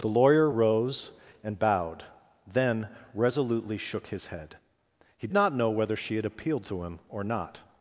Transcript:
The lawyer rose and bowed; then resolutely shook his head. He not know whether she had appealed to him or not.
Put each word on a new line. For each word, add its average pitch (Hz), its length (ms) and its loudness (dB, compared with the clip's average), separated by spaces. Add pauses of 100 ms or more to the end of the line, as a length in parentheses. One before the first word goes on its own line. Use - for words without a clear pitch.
The 113 80 0
lawyer 143 400 6
rose 113 640 0 (320)
and 107 160 -6
bowed; 90 460 0 (420)
then 110 400 0 (260)
resolutely 113 640 0
shook - 300 -8
his 98 200 -10
head. 80 280 -14 (640)
He 113 140 -8
not 202 220 4
know 117 160 2
whether 110 240 0
she 107 220 -4
had 107 80 -2
appealed 120 420 -4
to 90 160 -6
him 87 160 -8 (100)
or 104 140 -8
not. 101 380 -4 (200)